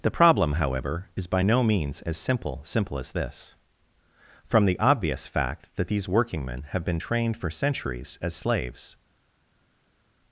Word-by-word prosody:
The - - +2
problem, 155 - +6
however, 80 +5 -2
is 90 -2 -3
by 95 0 +1
no 115 +6 +4
means 90 -11 +1
as 80 -1 -2
simple 80 - -1
simple 80 -3 -1
as 65 - -5
this, - - -5 0.9
from 110 -3 +4
the 90 -2 +2
obvious 105 - +3
fact - - -4
that - - -1
these 100 -2 -1
workingmen 80 - -1
have 90 -3 -3
been 85 -2 -1
trained 115 +5 -1
for 85 - -4
centuries 75 - -2
as - - -2
slaves. - - -2
90 Hz, 150 wpm, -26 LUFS, 75-110 Hz, 0.9 s, problem